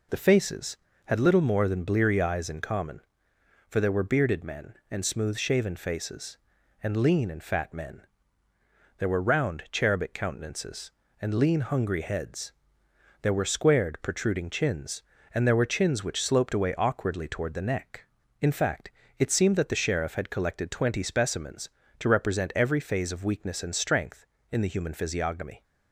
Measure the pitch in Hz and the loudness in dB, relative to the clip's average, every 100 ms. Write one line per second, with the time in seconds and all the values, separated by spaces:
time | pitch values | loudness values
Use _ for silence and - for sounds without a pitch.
0 | _ - - 196 - - - - _ _ | _ 0 6 6 4 -8 -10 -14 _ _
1 | - 107 147 180 143 104 101 90 87 107 | -2 2 6 6 4 2 2 0 0 4
2 | 110 101 87 87 82 78 - 104 80 60 | 4 4 2 -2 -6 -8 -4 -4 -4 -10
3 | _ _ _ _ _ _ _ 110 104 98 | _ _ _ _ _ _ _ 0 2 0
4 | 95 135 135 87 85 73 - - _ 107 | 0 2 2 0 -4 -12 -14 -20 _ -6
5 | - 113 107 107 - 131 107 85 92 82 | -4 -2 -2 -2 0 0 0 -6 -4 -6
6 | - - - - _ _ _ _ 110 107 | -6 -12 -14 -18 _ _ _ _ -4 2
7 | 131 175 104 78 - 87 76 82 73 - | 4 4 0 -6 -4 -4 -4 -10 -12 -14
8 | _ _ _ _ _ _ _ _ _ _ | _ _ _ _ _ _ _ _ _ _
9 | 98 92 95 151 120 78 - - 113 98 | 0 0 2 2 0 -4 -8 0 2 2
10 | 87 - 98 67 78 - - - - _ | -2 -4 -6 -6 -10 -10 -12 -14 -16 _
11 | _ _ 107 107 151 160 123 139 110 90 | _ _ -2 2 4 2 0 0 0 -2
12 | - 101 60 - - _ _ _ _ _ | -2 -6 -6 -12 -14 _ _ _ _ _
13 | _ _ 104 98 95 - 156 143 87 76 | _ _ 0 2 0 2 4 4 2 -4
14 | - 92 117 92 87 - 151 80 69 - | -6 -2 0 0 -4 0 0 0 -6 -12
15 | _ _ _ 117 120 117 120 - 185 120 | _ _ _ 2 4 4 4 2 2 2
16 | 95 - - 131 127 110 92 - 117 - | -2 -4 2 2 4 0 0 2 0 0
17 | 95 85 80 - 82 78 98 131 - - | -4 -4 -6 -4 -4 -4 -4 -4 -6 -20
18 | _ _ _ _ 147 - 117 - - _ | _ _ _ _ 0 2 -2 -2 -14 _
19 | _ _ 135 - 190 185 - - - 87 | _ _ 0 4 4 4 0 0 0 0
20 | 80 - 95 - 87 - 85 - 127 107 | 0 -4 -4 -2 -2 -2 -8 -2 -2 0
21 | 90 - 120 87 73 - - _ _ _ | -2 0 0 -2 -8 -12 -16 _ _ _
22 | 117 110 107 98 92 95 123 147 - 98 | 4 4 4 -2 -2 0 2 0 0 -2
23 | 90 90 101 104 95 - 87 85 - 135 | -2 -2 -2 -2 -4 -6 -6 -6 0 -2
24 | 69 - _ _ _ 120 101 98 85 80 | -2 -14 _ _ _ -2 0 -2 -4 -4
25 | 82 85 82 85 76 - _ _ _ | -4 -2 -4 -4 -12 -14 _ _ _